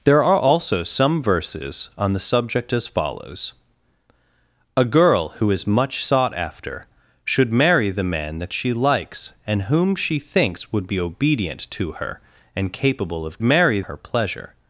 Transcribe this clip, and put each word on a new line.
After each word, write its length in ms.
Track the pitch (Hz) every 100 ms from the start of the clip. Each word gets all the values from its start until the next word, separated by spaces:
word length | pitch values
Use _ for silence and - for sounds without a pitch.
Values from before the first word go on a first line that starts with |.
There 200 | - 147
are 160 | 139 190
also 440 | 135 165 - 90
some 380 | 82 - 135 165
verses 680 | 117 87 - - 69 - - -
on 160 | 101
the 60 | 98
subject 540 | - 123 117 127 117
as 140 | 120 -
follows: 640 | - 76 58 - 76 - _ _ _ _ _ _ _ _ _ _ _ _ -
A 80 |
girl 440 | 123 147 175 104 78 -
who 140 | 107
is 160 | 95 -
much 380 | 107 131 -
sought 320 | - 135 127
after 520 | - 80 - - 67 - _ _ _
should 280 | - - 123
marry 380 | 117 156 170 101
the 140 | 95
man 340 | 92 82 76 80
that 140 | 87
she 200 | - 127
likes, 600 | 117 135 123 80 - - _ -
and 160 | 104
whom 340 | 95 156 185 190
she 220 | - 151
thinks 540 | - 196 117 87 -
would 140 | 107 92
be 140 | 95
obedient 680 | 87 85 147 139 87 64 -
to 200 | - 87
her, 280 | - - - _ _ _ -
and 160 | 95
capable 520 | - 139 135 87 82
of 160 | 80 82
marry 380 | 113 156 170 104
her 160 | 95 76
pleasure. 600 | - 120 101 - 50 _